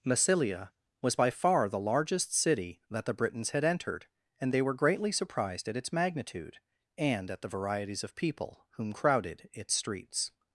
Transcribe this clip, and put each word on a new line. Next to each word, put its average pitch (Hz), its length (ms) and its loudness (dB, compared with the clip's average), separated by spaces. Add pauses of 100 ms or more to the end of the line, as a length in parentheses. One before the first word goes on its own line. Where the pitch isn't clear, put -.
Massilia 123 680 2 (300)
was 123 140 2
by 123 180 4
far 165 360 4
the 98 120 -2
largest 147 560 0
city 95 520 0
that 110 200 -4
the 120 80 -2
Britons 113 360 -2
had 143 140 0
entered, 160 420 -2 (340)
and 131 120 0
they 131 80 4
were 131 140 0
greatly 185 360 2
surprised 110 600 -4
at 107 60 -6
its - 160 -6
magnitude, 165 680 -4 (400)
and 110 320 0
at 95 100 -8
the 110 80 -8
varieties 101 560 -2
of 101 100 -12
people - 580 -6
whom 107 200 -4
crowded 104 640 0
its - 180 -8
streets. - 600 -4 (220)